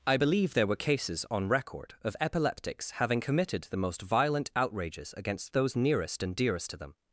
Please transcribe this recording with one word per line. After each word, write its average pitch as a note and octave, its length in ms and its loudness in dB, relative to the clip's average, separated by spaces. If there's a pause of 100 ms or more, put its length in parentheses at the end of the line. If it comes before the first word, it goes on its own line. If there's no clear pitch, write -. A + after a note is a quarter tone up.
"I C3 100 4
believe D3+ 400 4
there G#2+ 120 6
were G#2 100 2
cases B2+ 520 -2
on G2 200 0
record - 460 -2 (100)
of G#2+ 160 -2
epileptics - 680 -2
having A#2+ 300 0
committed C#3 440 0
the - 140 -6
most F#2 260 -2
violent C#3 520 2
outrages G2 640 -2
against G2+ 360 -6
those C3+ 220 2
nearest A#2+ 480 0
and F#2 120 -2
dearest G#2+ 360 0
to F2+ 60 -10
them. D2 200 -14 (160)